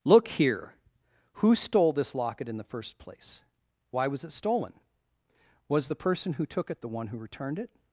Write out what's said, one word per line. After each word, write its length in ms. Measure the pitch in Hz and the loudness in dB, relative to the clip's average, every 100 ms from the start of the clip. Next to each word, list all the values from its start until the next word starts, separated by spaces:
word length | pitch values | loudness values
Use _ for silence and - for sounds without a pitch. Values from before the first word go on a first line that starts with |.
"Look 240 | - 226 - | 10 8 8
here! 480 | - 139 98 76 _ _ _ _ _ _ | 0 2 2 -8 _ _ _ _ _ _
Who 200 | - 214 | 0 4
stole 380 | 233 - 214 165 | 4 2 4 4
this 220 | 143 131 | 2 -4
locket 340 | 135 120 - 117 | -4 -4 -6 -8
in 80 | 110 | -8
the 60 | |
first 340 | 107 120 110 - | -8 -10 -12 -16
place? 460 | - 92 - - _ _ _ _ _ | -20 -16 -16 -16 _ _ _ _ _
Why 180 | 127 135 | -2 -2
was 160 | 139 | -4
it 80 | 165 | -10
stolen? 420 | - 208 233 117 - _ _ _ _ _ _ _ _ _ | -6 -2 -2 -4 -12 _ _ _ _ _ _ _ _ _
Was 220 | 147 139 | -2 -2
the 80 | |
person 400 | 156 185 180 190 | -4 -2 -2 -4
who 120 | 139 156 | -4 -4
took 240 | - - | -4 -6
it 100 | - | -8
the 80 | 120 | -8
one 200 | 113 113 | -8 -8
who 80 | 117 | -10
returned 420 | 110 - 139 160 | -12 -10 -8 -8
it 120 | 240 _ _ | -10 _ _